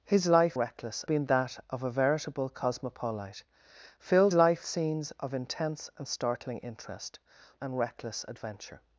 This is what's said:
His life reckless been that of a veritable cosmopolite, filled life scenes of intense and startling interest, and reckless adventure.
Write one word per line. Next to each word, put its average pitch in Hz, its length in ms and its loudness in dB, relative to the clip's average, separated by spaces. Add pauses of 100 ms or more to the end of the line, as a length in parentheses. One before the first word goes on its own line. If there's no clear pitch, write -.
His 190 240 2
life 170 320 6
reckless - 500 -4
been 151 200 0
that 131 320 2 (120)
of 123 140 -4
a 127 60 -2
veritable 135 600 0
cosmopolite, 113 920 -4 (540)
filled 190 360 4
life 170 320 6
scenes 156 460 -2 (100)
of 135 140 -4
intense 151 640 -6
and 139 80 -10
startling 120 520 -4
interest, - 600 -12 (420)
and 131 160 -6
reckless 117 520 -4
adventure. 107 520 -10 (180)